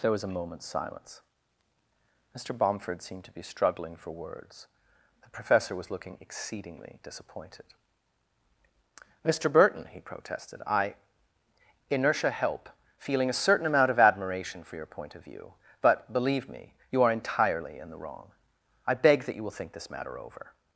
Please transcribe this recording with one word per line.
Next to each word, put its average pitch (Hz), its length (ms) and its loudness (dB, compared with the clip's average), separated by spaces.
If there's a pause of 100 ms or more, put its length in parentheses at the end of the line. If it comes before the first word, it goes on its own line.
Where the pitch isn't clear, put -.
There 113 100 2
was 101 120 0
a 95 140 -4
moment's 85 280 -8
silence. - 560 -8 (1120)
Mister 127 200 -10
Bomford 98 500 0
seemed 92 220 -12
to - 60 -20
be 85 120 -14
struggling 87 520 0
for - 140 -12
words. - 560 -14 (580)
The - 60 -20
professor - 460 2
was 90 160 -8
looking 92 280 -10
exceedingly - 840 -12
disappointed. - 640 -16 (1600)
"Mister 160 240 0
Burton," 151 380 6
he - 160 -18
protested, - 640 -12
"I 104 300 0 (960)
inertia 139 400 2
help 92 360 -4 (300)
feeling 131 320 0
a 123 120 -2
certain 185 260 4
amount 139 240 4
of 117 80 2
admiration 95 640 4
for - 120 -14
your 78 120 -8
point 76 260 -12
of 82 100 -18
view, 50 340 -16 (260)
but, 113 320 4
believe 127 340 0
me, - 280 -16 (160)
you 131 120 4
are 117 80 6
entirely 85 680 0
in 80 120 -12
the 80 80 -14
wrong. 80 340 -12 (560)
I 127 60 0
beg 139 300 6
that 110 120 -8
you 107 80 -8
will 101 140 -8
think 82 160 -8
this - 160 -14
matter 65 300 -10
over." - 340 -14 (240)